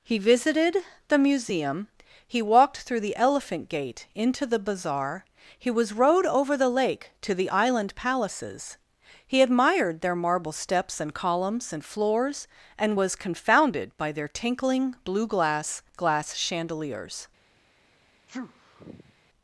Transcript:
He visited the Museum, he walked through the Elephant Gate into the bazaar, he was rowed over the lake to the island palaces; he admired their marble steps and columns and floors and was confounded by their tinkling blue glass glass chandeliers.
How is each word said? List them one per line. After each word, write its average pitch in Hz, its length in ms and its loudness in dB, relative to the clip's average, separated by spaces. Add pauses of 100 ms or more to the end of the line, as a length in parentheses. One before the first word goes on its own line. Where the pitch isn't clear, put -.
He 233 140 -2
visited 302 600 4 (300)
the 294 120 4
Museum, 208 680 0 (400)
he 240 140 -2
walked 233 380 6
through 233 220 -4
the 208 140 -4
Elephant 254 540 0
Gate 139 460 -6
into 247 300 0
the 233 140 0
bazaar, 175 680 -4 (340)
he - 100 -2
was 220 240 0
rowed 302 320 4
over 285 320 2
the 262 120 2
lake 247 420 -2 (100)
to 196 140 -2
the 185 140 -2
island 214 460 0
palaces; 196 800 -6 (500)
he 262 140 4
admired 247 600 2
their 180 140 0
marble 170 360 0
steps - 480 -4
and 156 140 -6
columns 190 580 -2
and 156 140 -8
floors 220 640 -2 (300)
and 214 200 0
was 190 200 0
confounded 190 840 2
by 151 160 -4
their 147 160 -6
tinkling 262 680 -2 (100)
blue 202 220 -2
glass 156 560 -2 (140)
glass 151 380 0
chandeliers. 156 920 -6 (2250)